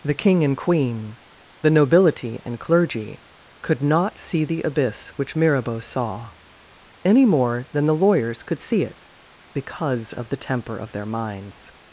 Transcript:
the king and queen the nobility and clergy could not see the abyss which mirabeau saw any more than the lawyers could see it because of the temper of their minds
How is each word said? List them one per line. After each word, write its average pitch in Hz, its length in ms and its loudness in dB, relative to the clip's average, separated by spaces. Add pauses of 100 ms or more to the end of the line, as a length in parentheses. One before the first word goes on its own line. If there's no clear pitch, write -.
the 143 120 0
king 185 280 4
and 139 140 2
queen 117 600 0 (440)
the 156 100 4
nobility 147 720 4
and 120 140 -6
clergy 127 600 0 (420)
could 135 220 -2
not 160 340 2
see 156 280 -2
the 160 180 -4
abyss 131 540 -2
which - 180 -4
mirabeau 131 460 0
saw 113 500 -6 (760)
any 240 200 6
more 127 480 2
than 147 120 2
the 156 100 2
lawyers 156 480 2
could - 180 -4
see 202 220 0
it - 240 -10 (460)
because 131 600 -4
of 117 160 -10
the 139 80 -4
temper 117 400 -6
of 110 160 -10
their 104 120 -6
minds 104 680 -8 (200)